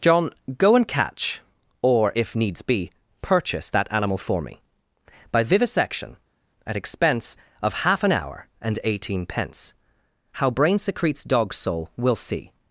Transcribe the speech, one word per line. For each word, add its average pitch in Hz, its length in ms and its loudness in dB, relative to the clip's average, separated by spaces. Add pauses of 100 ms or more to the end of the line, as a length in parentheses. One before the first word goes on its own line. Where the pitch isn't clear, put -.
"'John 170 300 4 (260)
go 208 180 6
and 247 120 4
catch - 540 -4 (400)
or, 117 320 4
if 113 220 -2
needs 107 260 0
be 101 300 -2 (300)
Purchase - 500 0
that 101 180 0
animal 101 260 0
for 92 240 -2
me! 62 220 -10 (680)
By 117 140 2
vivisection, 143 720 0 (500)
at 107 100 -6
expense 120 640 0 (260)
Of - 220 -2
half 185 180 2
an 202 80 2
hour 76 360 -4 (140)
and 110 220 -2
eighteen 98 420 -2
pence - 480 -4 (600)
How 135 180 0
brain 156 280 2
secretes 160 440 -2
dog's 117 320 0
soul, 82 400 -2
we'll 120 220 2
see!'" - 340 -4 (200)